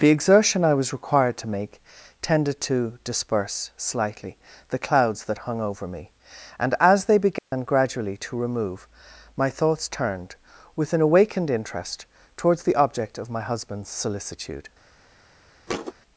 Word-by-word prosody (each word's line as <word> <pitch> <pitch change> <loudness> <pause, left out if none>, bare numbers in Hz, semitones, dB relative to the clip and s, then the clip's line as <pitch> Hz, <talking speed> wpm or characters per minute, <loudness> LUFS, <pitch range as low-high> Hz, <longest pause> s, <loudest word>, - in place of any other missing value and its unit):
The 150 - +8
exertion 190 +4 +6
I 155 - +6
was 135 -2 0
required 135 -2 +2
to 115 - -9
make, 105 -1 -6 0.4
tended 150 -4 +1
to 120 -3 -1
disperse, 110 -4 -2
slightly, 105 0 -4 0.3
the - - -3
clouds 115 -6 +2
that 105 -1 -6
hung 115 -2 -4
over 100 -2 -5
me, 90 -1 -12 0.5
and 125 +1 -1
as 190 +3 +7
they 210 -1 +6
began 180 -9 -2
gradually 125 -6 0
to 120 +4 -6
remove, 115 -6 -4 0.5
my 135 0 +1
thoughts 160 +2 0
turned, 90 -2 -5 0.4
with 155 +1 -3
an 165 - +3
awakened 175 0 +4
interest, 110 -3 -5 0.3
towards 175 0 +2
the - - +2
object 135 -6 0
of 110 - -9
my 115 -1 -5
husband's 105 -3 -7
solicitude. 100 -2 -7
125 Hz, 140 wpm, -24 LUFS, 110-155 Hz, 0.5 s, The